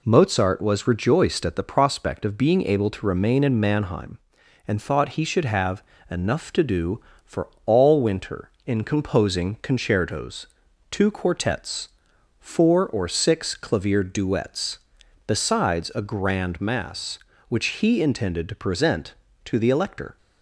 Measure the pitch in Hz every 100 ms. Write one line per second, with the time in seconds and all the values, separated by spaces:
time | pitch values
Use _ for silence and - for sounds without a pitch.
0 | 110 117 196 - 98 - 104 101 - 113
1 | - 160 139 - 85 - - - 143 -
2 | 147 - 107 104 135 185 - 101 104 -
3 | 104 90 104 131 143 120 104 104 98 80
4 | - - _ _ _ _ - 107 - 143
5 | 143 - 160 - 123 104 92 95 _ _
6 | - 87 95 147 - - 143 92 85 107
7 | - - _ - - _ - 117 139 151
8 | 113 95 - - - _ - 113 104 151
9 | 147 127 104 92 90 110 - 127 - 98
10 | 82 78 62 - - _ _ _ _ -
11 | 208 - 180 170 - 71 - - - _
12 | _ _ _ _ - - 165 175 190 104
13 | 87 - - 160 - - - 107 101 101
14 | 92 104 95 92 - - - - _ _
15 | _ _ - - - 226 127 85 82 -
16 | 104 104 95 95 90 85 101 123 90 90
17 | - - _ _ _ 117 - - 214 233
18 | 160 117 98 85 80 - 98 87 160 85
19 | - - _ _ - 117 113 139 196 -
20 | - - _ _